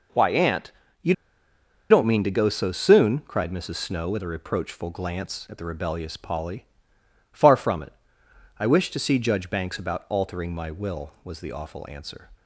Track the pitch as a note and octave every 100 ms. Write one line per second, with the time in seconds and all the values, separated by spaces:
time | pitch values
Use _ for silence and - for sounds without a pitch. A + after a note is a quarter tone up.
0 | _ - G2 A#2+ F3 F2+ - _ _ _
1 | E3 F#3 _ _ _ _ _ _ _ G#3
2 | A2+ A2 G2 F#2+ G#2+ - F#2+ - - G#3
3 | A2 C3+ - G#2+ E2+ F2+ - E2 - F2
4 | E2+ G#2 F2+ E2 - G2+ D#2+ - F2 E2+
5 | F2+ F2 F2 - - - E2+ E2 F2 E2
6 | D#2 - - E2 E2 G2 _ _ _ _
7 | _ _ _ - D3+ C3 - F2 C#2+ _
8 | _ _ _ - - _ A2 E3 - D3+
9 | - C3 A#2 G2+ F2+ G2+ F2+ - F2+ E2+
10 | - G2 F#2+ F2+ E2+ E2 D#2+ D#2+ G2+ D#2
11 | C#2+ _ - D#2+ E2+ B1+ D2+ D2+ - C#2+
12 | C#2 - - -